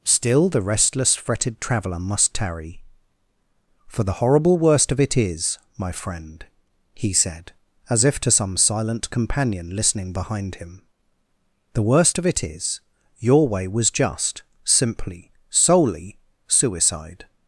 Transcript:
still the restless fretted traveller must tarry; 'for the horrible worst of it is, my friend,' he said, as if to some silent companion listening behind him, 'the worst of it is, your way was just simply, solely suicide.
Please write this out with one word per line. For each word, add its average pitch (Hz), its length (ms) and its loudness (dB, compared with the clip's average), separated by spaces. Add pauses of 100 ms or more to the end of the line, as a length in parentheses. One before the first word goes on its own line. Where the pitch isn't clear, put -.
still 143 460 2
the 135 120 2
restless 107 540 2
fretted - 460 -4
traveller 98 380 -2
must 98 340 0
tarry; 85 500 -6 (1040)
'for - 160 -4
the 95 160 -2
horrible 151 380 4
worst 156 340 4
of 127 80 0
it 139 160 2
is, 90 440 -2 (180)
my 92 140 -4
friend,' 80 540 -10 (480)
he - 180 -2
said, 85 400 -2 (380)
as 117 160 2
if 139 160 2
to 127 100 2
some 98 240 2
silent 110 540 -2
companion 107 680 -2
listening 98 380 -2
behind 95 420 -6
him, 87 300 -18 (880)
'the 113 100 0
worst 135 340 2
of 175 80 -6
it 170 200 0
is, 80 340 -8 (380)
your 139 280 4
way 95 220 -2
was 110 240 0
just - 520 -4 (200)
simply, - 720 -2 (160)
solely 104 680 2 (300)
suicide. 82 760 -2 (220)